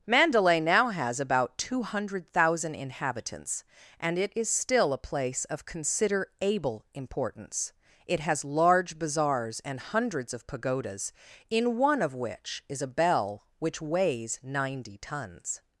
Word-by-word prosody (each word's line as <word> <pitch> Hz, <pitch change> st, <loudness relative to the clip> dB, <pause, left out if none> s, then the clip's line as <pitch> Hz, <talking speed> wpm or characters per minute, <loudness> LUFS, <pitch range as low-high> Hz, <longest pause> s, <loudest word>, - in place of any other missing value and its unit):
Mandalay 220 Hz, -, +7 dB
now 170 Hz, +10 st, +6 dB
has 125 Hz, -, -2 dB
about 130 Hz, -3 st, +1 dB
two 255 Hz, -1 st, -1 dB
hundred 200 Hz, -5 st, -4 dB
thousand 165 Hz, -2 st, +3 dB
inhabitants, 130 Hz, -4 st, -5 dB, 0.4 s
and 170 Hz, +1 st, -1 dB
it 200 Hz, +2 st, 0 dB
is 225 Hz, -1 st, 0 dB
still 230 Hz, -, +4 dB
a 130 Hz, -, -7 dB
place 130 Hz, -4 st, -2 dB
of 155 Hz, -, -8 dB
consider 195 Hz, +5 st, 0 dB
able 195 Hz, -, -1 dB
importance. 135 Hz, -3 st, -4 dB, 0.4 s
It 175 Hz, -1 st, +1 dB
has 155 Hz, -2 st, 0 dB
large 170 Hz, +4 st, +4 dB
bazaars 145 Hz, -8 st, 0 dB
and 135 Hz, -2 st, -8 dB
hundreds 215 Hz, -, -2 dB
of 120 Hz, -1 st, -11 dB
pagodas, 130 Hz, -7 st, -4 dB, 0.4 s
in 230 Hz, +1 st, +2 dB
one 280 Hz, +1 st, +4 dB
of 145 Hz, -9 st, 0 dB
which 125 Hz, -1 st, -6 dB
is 140 Hz, 0 st, -6 dB
a 140 Hz, -, -2 dB
bell 125 Hz, -, +1 dB
which 160 Hz, 0 st, -3 dB
weighs 150 Hz, -, 0 dB
ninety 135 Hz, -5 st, -4 dB
tons. 130 Hz, -, -7 dB
155 Hz, 140 wpm, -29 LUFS, 130-195 Hz, 0.4 s, Mandalay